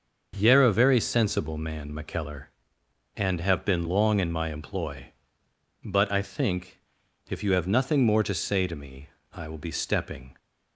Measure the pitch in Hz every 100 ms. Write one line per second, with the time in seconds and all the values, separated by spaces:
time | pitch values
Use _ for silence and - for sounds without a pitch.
0 | _ _ _ 98 107 135 131 98 131 127
1 | - 123 107 - 78 78 78 78 73 76
2 | 73 87 76 73 - _ _ _ _ _
3 | _ - 98 90 95 92 - 87 82 95
4 | 107 104 85 82 80 76 76 95 78 69
5 | 69 _ _ _ _ _ _ _ 107 98
6 | 104 101 101 - 123 90 - _ _ _
7 | _ _ _ 92 101 92 87 113 131 147
8 | 117 107 104 92 - 98 90 78 69 65
9 | 71 _ _ - 80 78 82 - - 95
10 | - 71 65 - _ _ _